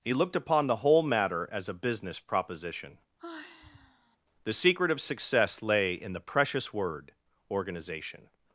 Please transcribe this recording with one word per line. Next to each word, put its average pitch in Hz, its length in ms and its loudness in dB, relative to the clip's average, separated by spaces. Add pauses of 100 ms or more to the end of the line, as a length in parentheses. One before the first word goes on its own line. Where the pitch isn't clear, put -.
He 120 140 -2
looked 156 200 0
upon 151 300 2
the 123 120 2
whole 151 260 6
matter 98 480 2
as 98 180 -4
a 98 60 -6
business 104 440 -4
proposition. 85 800 -4 (1500)
The 113 80 -4
secret 180 400 4
of 160 80 0
success - 640 0
lay 104 300 2
in 95 200 -8
the 87 60 -6
precious - 540 -2
word 80 400 -6 (360)
organization. 85 800 -6 (240)